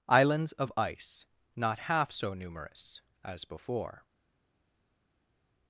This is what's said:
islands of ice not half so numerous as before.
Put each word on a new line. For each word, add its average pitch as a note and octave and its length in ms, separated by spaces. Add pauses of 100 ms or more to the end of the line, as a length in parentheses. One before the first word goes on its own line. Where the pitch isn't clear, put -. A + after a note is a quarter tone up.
islands D3+ 460
of C3+ 220
ice - 500 (300)
not A2+ 240
half D#3+ 320
so G2+ 220
numerous E2+ 680 (220)
as F#2 220
before. - 580 (1700)